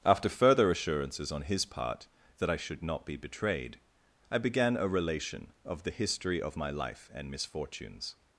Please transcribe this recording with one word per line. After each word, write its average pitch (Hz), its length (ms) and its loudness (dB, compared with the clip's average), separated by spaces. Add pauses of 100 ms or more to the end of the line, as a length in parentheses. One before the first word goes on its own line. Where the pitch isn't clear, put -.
After 98 260 6
further 123 420 8
assurances 73 600 -2
on 73 120 -4
his 95 220 0
part - 420 -6 (320)
that 87 100 2
I 82 80 0
should - 240 -8
not 82 240 -4
be 73 120 -6
betrayed, 71 640 -4 (520)
I 120 80 0
began 120 380 2
a 98 100 2
relation 82 680 -2 (100)
of 82 200 -8
the 98 80 -2
history 92 500 -2
of 76 160 -4
my 76 140 -4
life 67 440 -8
and 69 160 -10
misfortunes. - 880 -10 (220)